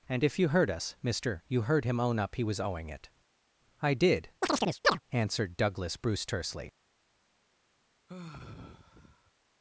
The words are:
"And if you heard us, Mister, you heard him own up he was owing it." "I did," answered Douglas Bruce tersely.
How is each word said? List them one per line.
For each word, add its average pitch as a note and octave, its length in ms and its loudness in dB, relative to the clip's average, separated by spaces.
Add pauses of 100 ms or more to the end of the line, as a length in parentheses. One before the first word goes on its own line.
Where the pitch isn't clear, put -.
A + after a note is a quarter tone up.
"And B2+ 140 2
if D3 160 2
you F3 100 4
heard C#3+ 220 4
us, - 320 -6
Mister, A2 440 -2
you B2 160 2
heard C#3 220 2
him B2 140 0
own A#2+ 180 2
up G#2 180 -2
he B2 80 -2
was G#2 160 0
owing F2 300 -4
it." - 220 -14 (720)
"I C#3+ 100 2
did," C3 360 2 (840)
answered G#2+ 440 0
Douglas G2 380 0
Bruce G#2+ 300 -2
tersely. - 460 -6 (3000)